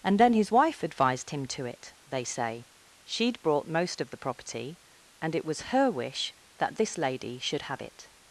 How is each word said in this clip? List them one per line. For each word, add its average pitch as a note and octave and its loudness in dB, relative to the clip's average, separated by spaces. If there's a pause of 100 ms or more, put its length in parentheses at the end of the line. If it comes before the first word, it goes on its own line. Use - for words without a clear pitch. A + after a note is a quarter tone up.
And G3 4
then A#3+ 8
his G#3+ 4
wife C#4+ 4
advised C3 0
him C#3+ -4
to C3+ -8
it, - -12 (140)
they C3 -4
say: A#2 -4 (340)
she'd - -2
brought D3 4
most E3+ -2
of C#3+ -6
the - -14
property, B2+ -8 (420)
and D#3+ -2
it D#3 -2
was - -4
her C4+ 6
wish B2+ -6 (220)
that - -2
this A3 0
lady C3 -4
should - -4
have C3 -6
it." - -16 (220)